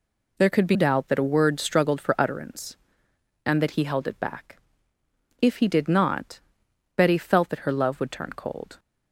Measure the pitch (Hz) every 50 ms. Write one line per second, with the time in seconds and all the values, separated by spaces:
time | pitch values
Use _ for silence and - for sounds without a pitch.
0 | _ _ _ _ _ _ _ _ 190 196 - 220 190 170 196 196 170 143 135 135
1 | - _ 139 139 139 139 143 156 156 151 147 143 - - - 160 151 147 147 139
2 | - - - - 139 - 139 - - - - - - - - _ _ _ _ _
3 | _ _ _ _ _ _ _ _ _ 147 151 151 156 151 - - 147 143 143 135
4 | - - - _ - - - - _ - - _ _ _ _ _ _ _ _ _
5 | _ _ _ _ _ _ _ _ - 247 - - 240 196 170 156 147 - 165 190
6 | 185 151 - - - _ - - _ _ _ _ _ _ _ _ _ _ _ -
7 | 180 180 175 165 - - - 180 175 _ - - - 143 139 135 131 131 139 -
8 | 135 127 - - - - - - - - - - - - - _ _ _ _ _
9 | _ _